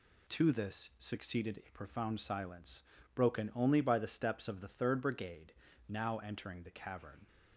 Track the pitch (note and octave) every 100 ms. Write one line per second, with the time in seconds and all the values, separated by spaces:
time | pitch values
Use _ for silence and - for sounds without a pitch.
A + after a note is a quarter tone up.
0 | _ - _ - E3 B2 G2+ - - -
1 | - D#3+ - A#2+ A2 G2+ - - G2+ -
2 | A2 A2 - G2 F#2 F2 - - - -
3 | - - A#2+ - G#2+ A#2+ B2+ D3 C3+ A#2
4 | G#2+ - A#2 A2 - G2+ G2 - B2 C3
5 | C#3 B2+ F#2 E2+ D#2+ - - - - G#2+
6 | A2+ A2 G#2 G#2 G2+ F2+ F2 - G2+ F#2
7 | D#2+ C#2+ G2+ - _